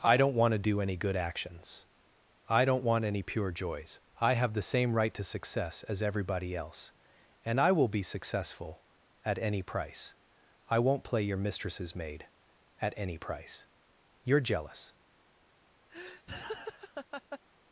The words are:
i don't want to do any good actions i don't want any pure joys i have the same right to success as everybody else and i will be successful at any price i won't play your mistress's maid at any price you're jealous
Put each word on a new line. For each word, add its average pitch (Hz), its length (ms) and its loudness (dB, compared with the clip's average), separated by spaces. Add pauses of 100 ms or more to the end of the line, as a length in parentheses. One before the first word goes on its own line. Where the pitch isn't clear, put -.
i 117 140 6
don't 139 160 4
want 117 200 6
to 107 40 2
do 104 240 2
any 95 160 0
good 95 180 0
actions 87 720 -4 (640)
i 117 160 6
don't 131 180 2
want 113 220 4
any 101 160 0
pure 98 300 -2
joys 82 480 -6 (200)
i 120 140 4
have 120 200 0
the 107 80 0
same 123 320 2
right 110 200 2
to 101 100 -4
success - 600 -2
as 101 180 -2
everybody 95 540 -2
else - 360 -6 (540)
and 117 160 2
i 165 100 6
will 156 160 6
be 104 140 0
successful - 840 -2 (400)
at 104 140 0
any 104 240 0
price - 540 -4 (540)
i 117 100 4
won't 127 240 2
play 113 180 0
your 101 160 0
mistress's 98 580 -2
maid 80 300 -6 (560)
at 107 160 -2
any 92 220 -4
price - 480 -8 (580)
you're 135 160 4
jealous 95 540 -4 (2750)